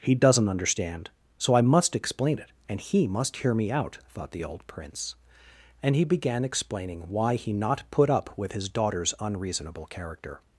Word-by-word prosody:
He 130 - +4
doesn't 125 -5 +6
understand, 85 -3 -2 0.3
so - - +2
I 120 - +8
must 170 +8 +5
explain 140 +4 -1
it, - - -18 0.2
and 100 -1 -6
he 200 -1 +2
must 125 +7 -2
hear 125 -3 +1
me 110 -2 0
out," - - -3
thought - - -11
the - - -7
old - - -11
prince. - - -9 0.7
And 140 0 +3
he 165 - +5
began 155 -8 0
explaining 95 -9 -4
why 110 +7 0
he 110 -2 -5
not 110 +7 -1
put 145 0 +5
up 140 - 0
with 100 -1 -6
his 100 -3 -4
daughter's 95 -5 0
unreasonable 90 -6 -5
character. - - -12
110 Hz, 180 wpm, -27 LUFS, 95-130 Hz, 0.7 s, I